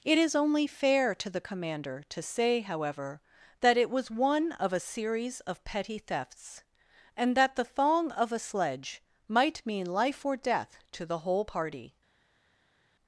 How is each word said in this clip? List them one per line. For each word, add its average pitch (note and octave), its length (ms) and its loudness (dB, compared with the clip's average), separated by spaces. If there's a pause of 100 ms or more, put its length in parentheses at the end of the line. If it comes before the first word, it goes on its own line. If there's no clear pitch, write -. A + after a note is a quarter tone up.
It D#4 140 4
is D#4+ 160 2
only D4+ 320 2
fair C4+ 480 2
to - 160 -6
the F3+ 120 -4
commander D3+ 680 -6
to E3 140 -8
say, A#3+ 380 0
however, D3 600 -6 (380)
that A#3+ 180 6
it A#3+ 100 4
was B3 220 -2
one C#4+ 440 2
of F#3+ 200 0
a F3+ 60 0
series A3+ 640 -4
of - 220 -8
petty G#3+ 360 -6
thefts, - 640 -8 (520)
and B3 220 2
that C4 180 2
the B3 100 0
thong D#4 480 2
of A3 180 0
a A#3 80 -2
sledge C#3+ 640 -4 (240)
might C4 360 2
mean G3+ 220 -4
life G#3+ 400 -2
or C#4 100 0
death G#3+ 440 -4 (140)
to F3+ 120 -8
the E3 140 -2
whole F#3 260 0
party. D#3 520 -8 (1120)